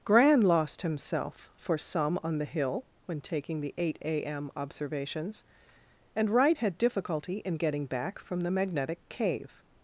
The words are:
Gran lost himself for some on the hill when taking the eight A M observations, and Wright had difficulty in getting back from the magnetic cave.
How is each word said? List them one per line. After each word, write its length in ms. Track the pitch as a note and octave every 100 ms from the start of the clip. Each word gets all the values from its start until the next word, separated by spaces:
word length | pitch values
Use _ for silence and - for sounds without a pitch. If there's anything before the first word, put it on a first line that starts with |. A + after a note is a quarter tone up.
Gran 380 | - A3 C#4+ C#4+
lost 400 | G3+ E3+ D#3 -
himself 680 | E3+ D3+ - D3+ D3+ - -
for 220 | _ - D#3
some 420 | - E3+ D3+ F3
on 160 | E3 D#3
the 60 |
hill 400 | D3 D#3+ C3+ F3 - _
when 160 | - D#3
taking 400 | - D#3 - D#3
the 100 | D3 -
eight 220 | E3+ -
A 220 | D#3 D#3
M 260 | - D3 C#3+
observations, 880 | - C#3+ - D3 D3 C#3 D#3+ F3 G#3+ _ _ _ _ _ _ _
and 160 | - A3
Wright 260 | A#3 C#4+ D#4+
had 220 | G#3+ E3+
difficulty 640 | A#3+ - F#3 D#3 - F#3+
in 180 | F#3+ D#3+
getting 280 | D#3+ D3 C#3
back 320 | B2+ D3 -
from 220 | - F3+
the 120 | F3
magnetic 580 | F#3 F#3+ E3 C3+ E3+ _
cave. 520 | - G#3+ C3+ - - _ _